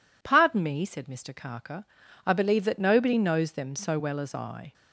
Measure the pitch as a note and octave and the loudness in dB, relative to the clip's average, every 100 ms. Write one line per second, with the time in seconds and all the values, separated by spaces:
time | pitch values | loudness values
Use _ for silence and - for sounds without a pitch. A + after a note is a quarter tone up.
0 | _ _ - C#4+ E4 A#3 D#3+ C#3+ F#3+ - | _ _ 2 6 6 2 -2 -4 -6 -8
1 | C3 B2+ - C3 C3+ A#2 - D#3 - _ | -10 -12 -12 -12 -10 -12 -10 -14 -14 _
2 | - - - F#3 G3+ A3 G3+ - F#3+ A3+ | -20 -8 0 2 4 2 0 0 4 4
3 | B3 A#3 F#3+ D#3+ D#3+ - C3+ C#3 - D#3 | 4 2 2 2 0 -4 -8 -6 -4 -2
4 | D3 C#3+ C#3 B2+ A#2 A#2 C3+ _ _ | -2 -4 -6 -8 -10 -10 -14 _ _